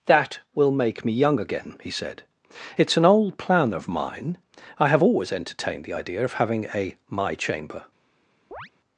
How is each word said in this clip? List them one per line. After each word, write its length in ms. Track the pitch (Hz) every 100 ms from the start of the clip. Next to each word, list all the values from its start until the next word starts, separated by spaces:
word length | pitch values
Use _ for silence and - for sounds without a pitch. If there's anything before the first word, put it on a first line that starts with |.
| -
"That 320 | 156 135 - _
will 160 | - 143
make 340 | 135 117 -
me 60 | 117
young 280 | 113 143 139
again," 380 | 82 80 - -
he 120 | 92
said. 320 | - 73 - _ _ _ - - -
"It's 180 | 160 -
an 80 |
old 320 | 170 214 208 -
plan 380 | - 180 131
of 120 | 85 -
mine. 520 | 85 69 - 127 180 _ - - -
I 100 | 143
have 160 | 147
always 320 | 190 190 180
entertained 520 | 95 85 - - 76
the 100 | 69
idea 320 | 85 80 90
of 80 | 127
having 320 | - 113 113 107
a 220 | 107 95 - _
my 280 | 98 98
chamber." 500 | 80 - 78 78 - - _ _ _ _ _ _ - - _ _